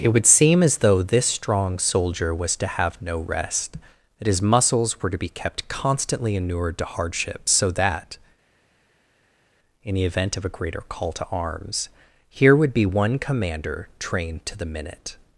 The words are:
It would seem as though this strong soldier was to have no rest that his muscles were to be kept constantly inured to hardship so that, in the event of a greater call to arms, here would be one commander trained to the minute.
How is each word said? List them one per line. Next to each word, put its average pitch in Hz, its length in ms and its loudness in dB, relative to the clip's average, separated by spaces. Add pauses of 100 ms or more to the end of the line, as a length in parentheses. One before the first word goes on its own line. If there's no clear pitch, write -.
It 117 100 4
would 110 140 4
seem 170 380 8
as 151 160 2
though 98 240 6
this 117 240 2
strong 98 500 -2
soldier 87 560 0
was 85 220 -2
to - 100 -4
have 87 380 -4
no 85 240 -6
rest - 480 -6 (420)
that 104 100 -2
his 92 120 2
muscles 117 640 2
were 95 80 -2
to 90 80 -4
be 87 100 -6
kept - 400 -8
constantly 120 680 -2
inured 87 420 -2
to 85 80 -4
hardship - 640 -6
so 98 220 2
that, 90 440 -2 (1700)
in 101 100 -4
the 95 100 0
event 92 320 -2
of 92 80 -8
a 92 120 -6
greater - 320 -8
call 85 240 -6
to - 200 -8
arms, 82 600 -6 (400)
here 135 260 6
would 147 160 2
be 107 140 4
one 101 340 0
commander 80 720 -4 (100)
trained 82 480 -6
to - 100 -12
the 85 100 -8
minute. 78 520 -12 (180)